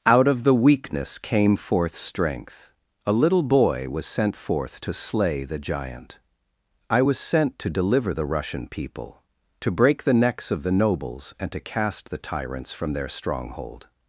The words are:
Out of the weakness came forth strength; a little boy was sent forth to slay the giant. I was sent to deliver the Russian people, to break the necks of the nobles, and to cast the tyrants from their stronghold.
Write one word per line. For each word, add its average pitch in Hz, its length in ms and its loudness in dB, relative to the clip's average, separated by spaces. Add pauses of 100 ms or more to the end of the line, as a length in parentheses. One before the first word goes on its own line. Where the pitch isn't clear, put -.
Out 123 220 8
of 127 160 2
the 135 120 6
weakness 120 640 2
came 104 360 4
forth 87 400 0
strength; - 760 -6 (340)
a 104 80 2
little 165 300 4
boy 104 440 4
was 73 180 -4
sent 107 300 0
forth - 460 -6
to - 120 -6
slay 85 500 -2
the 73 160 -6
giant. 67 600 -8 (720)
I 120 140 4
was 135 160 2
sent - 420 0
to 98 100 -4
deliver 98 440 0
the 78 120 -2
Russian 73 420 -4
people, - 560 -10 (380)
to 117 100 0
break 120 320 0
the 135 100 0
necks 120 380 0
of 82 120 -4
the 90 80 -2
nobles, 76 680 -2
and 92 140 -6
to 76 80 -6
cast - 480 -6
the - 80 -6
tyrants 65 560 -8
from 78 200 -6
their 69 140 -4
stronghold. 62 800 -8 (220)